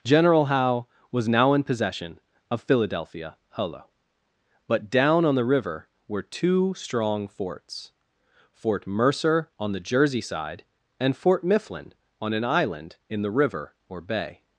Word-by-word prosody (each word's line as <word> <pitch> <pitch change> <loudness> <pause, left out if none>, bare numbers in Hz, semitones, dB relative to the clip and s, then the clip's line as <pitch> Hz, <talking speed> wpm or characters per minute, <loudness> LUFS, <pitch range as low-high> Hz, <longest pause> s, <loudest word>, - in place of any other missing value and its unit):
General 155 +3 +6
Howe 125 -3 +1 0.2
was 120 -2 -1
now 125 +4 +6
in 140 0 +3
possession 100 - -4 0.3
of - - -3
Philadelphia; - - -1 0.2
hullo - - -5 0.8
but 105 - -1
down 150 - +5
on 145 -3 +3
the 125 -2 +1
river 135 -4 -1 0.2
were 100 -2 -5
two 185 +2 +1
strong 105 - -3
forts. 105 - -10 0.6
Fort 105 -5 -3
Mercer 140 +10 +2
on 105 -1 -3
the 95 - -5
Jersey 125 +6 +2
side, - - -7 0.4
and 130 +1 +1
Fort 185 +6 +2
Mifflin 210 +4 -1 0.3
on 110 0 -3
an 110 +1 -1
island 120 - -1
in 105 -1 -4
the 105 - -2
river 145 +4 0 0.2
or - - -10
bay. - - -6
125 Hz, 145 wpm, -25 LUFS, 105-150 Hz, 0.8 s, General